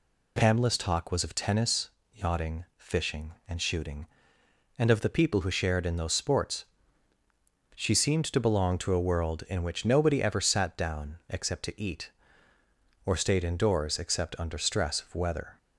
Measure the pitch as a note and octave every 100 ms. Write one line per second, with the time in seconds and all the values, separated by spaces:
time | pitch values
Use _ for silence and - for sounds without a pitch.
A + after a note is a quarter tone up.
0 | _ _ _ - A2 A2 A#2+ - - E2+
1 | - F2+ D#2 - - G#2 A#2 - - _
2 | _ - E2+ E2+ D#2+ E2 E2+ _ - F2
3 | - D#2 D#2 - - E2+ - E2+ D2+ D2
4 | D#2 _ _ _ _ _ _ - A#2 A2
5 | G#2+ - E3 G2+ F2 - F#2+ F2+ F2 E2+
6 | E2 - - C3 - - - _ _ _
7 | _ _ _ _ _ _ _ - - G#2+
8 | - D#3 D#3 C3 A#2 G#2 F#2 F2+ - F2+
9 | F2+ F2 E2 D#2+ - F#2 E2+ - G#2+ C3+
10 | D3+ C#3+ G#2+ G2+ - G#2 F2+ - E2 D#2
11 | D2 D#2+ - - - E2+ - - G#2 E2
12 | - _ _ _ _ _ _ _ _ _
13 | - F2 - F#2+ E2+ F2 A2 F2 D2+ -
14 | E2+ - E2 - E2+ D2 - G#2+ D2+ -
15 | - E2+ F2 D#2 - - _